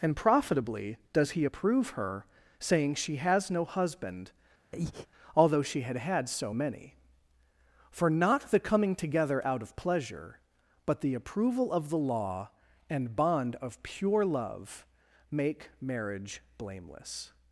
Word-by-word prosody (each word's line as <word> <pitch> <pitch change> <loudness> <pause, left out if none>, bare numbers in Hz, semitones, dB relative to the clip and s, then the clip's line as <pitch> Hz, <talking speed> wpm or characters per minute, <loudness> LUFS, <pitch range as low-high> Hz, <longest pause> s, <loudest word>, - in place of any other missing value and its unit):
And 160 -3 +2
profitably 115 - +2 0.2
does 150 -2 +4
He 155 -1 +1
approve 210 - +2
her 95 0 -5 0.3
saying 150 -5 +3
she 150 +1 -2
has 185 +5 +2
no 170 -1 +1
husband, 95 - -4 1.0
although 155 -2 +7
she 140 0 -3
had 125 +1 -5
had 165 0 -1
so 105 -4 -3
many; 120 - -4 0.9
for 170 - +2
not 175 - +4
the 210 - +7
coming 205 -3 +3
together 155 -6 0
out 130 -3 0
of 110 - -15
pleasure, 170 -11 -3 0.5
but - - +1
the 135 -3 0
approval 240 - 0
of 165 -4 0
the 165 0 0
law 105 -8 -2 0.4
and 125 -7 -3
bond 150 -7 +2
of 125 -4 -10
pure 205 +1 +1
love 135 -9 -5 0.5
make 150 +1 -2
marriage 100 - -6 0.2
blameless. 95 -6 -10
145 Hz, 135 wpm, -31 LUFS, 120-175 Hz, 1.0 s, although